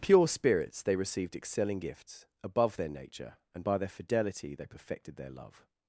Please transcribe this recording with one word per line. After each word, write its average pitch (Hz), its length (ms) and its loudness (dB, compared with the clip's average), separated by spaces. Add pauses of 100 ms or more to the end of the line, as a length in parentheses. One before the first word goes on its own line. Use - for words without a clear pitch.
Pure 180 280 8
spirits, - 520 2
they 98 140 2
received 95 400 -4
excelling 101 440 -4
gifts, - 480 -12 (160)
above 110 360 0
their 82 100 -4
nature, 67 460 -12 (200)
and 85 120 -10
by 101 100 2
their 95 200 -4
fidelity 98 600 -2
they 76 100 -12
perfected - 520 -12
their 67 120 -12
love. 64 360 -18 (240)